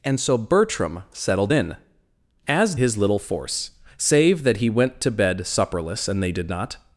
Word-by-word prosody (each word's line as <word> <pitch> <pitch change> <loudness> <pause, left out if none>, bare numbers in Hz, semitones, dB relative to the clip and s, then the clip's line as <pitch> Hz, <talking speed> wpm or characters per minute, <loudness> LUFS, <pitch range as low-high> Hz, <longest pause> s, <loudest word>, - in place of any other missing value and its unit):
And 135 -1 -1
so 135 -1 +2
Bertram 115 - 0
"settled 100 +1 0
in," - - +1 0.7
as 210 -2 +2
his 125 -5 +1
little 100 0 +1
force, - - -5 0.2
save 155 +2 +4
that 120 -3 +3
he 115 -1 +1
went 125 +3 +1
to 135 - +1
bed 95 -4 +1
supperless 85 -1 -2
and 100 -1 -2
they 90 -1 -1
did 90 -1 -6
not. - - -6
115 Hz, 170 wpm, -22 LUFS, 95-135 Hz, 0.7 s, save